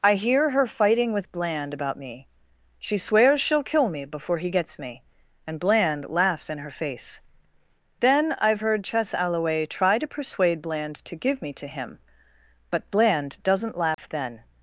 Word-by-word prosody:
I 205 +1 +7
hear 255 +9 +2
her 275 0 +3
fighting 225 +1 +2
with 200 -3 -4
Bland 155 -5 -4
about 140 -1 -4
me. 130 -1 -13 0.5
She 210 - -2
swears 230 +9 +6
she'll 300 +2 +3
kill 290 -1 +2
me 150 -8 -6
before 150 +4 -4
he 180 +2 -4
gets 175 -4 -1
me. 125 -3 -11 0.4
And 160 0 -8
Bland 175 -7 +2
laughs 175 -1 +1
in 155 - -5
her 145 +1 -10
face. 135 -3 -1 0.8
Then 285 +5 +4
I've 215 0 +2
heard 215 -2 0
Chess 225 -1 0
Alloway 165 -3 0
try 190 +6 +2
to 305 - -4
persuade 190 - -1
Bland 150 -1 -5
to 170 - -9
give 265 - -2
me 145 -1 -6
to 145 - -4
him. - - -9 0.7
But - - -3
Bland 195 -10 +1
doesn't 195 +3 +1
laugh 160 -2 -2
then. 125 -7 -7
180 Hz, 170 wpm, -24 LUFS, 150-220 Hz, 0.8 s, I